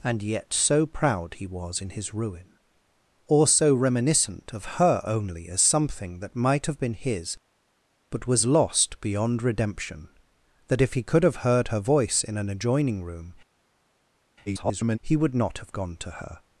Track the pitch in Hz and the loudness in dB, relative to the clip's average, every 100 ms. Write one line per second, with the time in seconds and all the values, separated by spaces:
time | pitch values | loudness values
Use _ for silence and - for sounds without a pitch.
0 | - 117 104 107 - - - 151 156 - | -2 -2 -2 -4 -2 0 4 2 2 0
1 | 147 98 85 - 95 90 87 87 95 107 | 0 0 -6 -10 -10 -8 -6 -6 -8 -8
2 | 98 107 113 87 90 _ _ _ _ _ | -8 -6 -6 -8 -18 _ _ _ _ _
3 | _ _ - 151 151 - 151 131 131 123 | _ _ 2 4 6 6 6 4 4 2
4 | 127 160 - 87 - 107 - - 180 117 | 2 2 0 -6 -12 -12 -10 2 4 4
5 | - 110 101 82 85 90 - 151 151 - | 0 -2 -2 -8 -6 2 4 4 0 -4
6 | 92 87 98 120 127 143 - 147 123 110 | -10 -10 -8 -2 2 2 -2 -4 -4 -4
7 | 135 98 82 - _ _ _ _ _ _ | -4 -4 -6 -12 _ _ _ _ _ _
8 | _ 113 120 123 120 156 110 - - - | _ -8 0 2 4 4 4 2 0 -2
9 | 107 101 117 117 120 107 107 92 - 76 | -4 0 0 0 0 0 -2 -2 -12 -12
10 | 78 _ _ _ _ _ _ 127 131 131 | -18 _ _ _ _ _ _ 2 2 0
11 | - 160 170 - 127 123 - 107 101 147 | 2 4 4 2 2 2 2 -2 2 2
12 | 113 - - 104 101 98 117 139 139 101 | 2 0 -2 -4 -4 -2 0 2 0 -2
13 | 87 85 85 - _ _ _ _ _ _ | -6 -10 -14 -18 _ _ _ _ _ _
14 | _ _ _ _ - 98 - 104 117 110 | _ _ _ _ -8 -4 -4 0 -2 -2
15 | - 156 156 123 101 - - 101 92 82 | 0 2 2 2 -2 -4 -10 -8 -6 -8
16 | - - - 85 _ _ | -12 -12 -14 -16 _ _